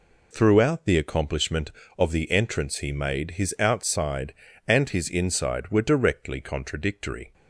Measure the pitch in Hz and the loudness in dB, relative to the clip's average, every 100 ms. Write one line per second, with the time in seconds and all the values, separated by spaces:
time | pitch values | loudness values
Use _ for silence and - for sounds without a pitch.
0 | _ _ _ - 110 104 123 165 - 85 | _ _ _ 4 6 8 6 0 2 2
1 | 76 82 76 78 - 80 78 - - - | 2 -2 -2 -2 -2 -2 -4 -12 -20 -2
2 | 87 80 80 90 113 - 69 - 73 71 | 0 0 2 0 2 -2 -4 -6 -6 -2
3 | 69 69 82 90 95 - 107 117 - - | -2 -2 -4 -4 -4 0 0 0 -2 -2
4 | 76 67 67 _ - - - 120 139 92 | -2 -4 -8 _ -20 -16 0 2 2 -2
5 | 80 87 92 - 67 64 - 107 127 147 | -2 -2 -2 -2 -2 -4 0 0 2 2
6 | 104 - - 65 - 69 65 73 98 - | 2 0 -8 -10 -6 -8 -6 -4 -4 -4
7 | - 58 - _ | -10 -10 -14 _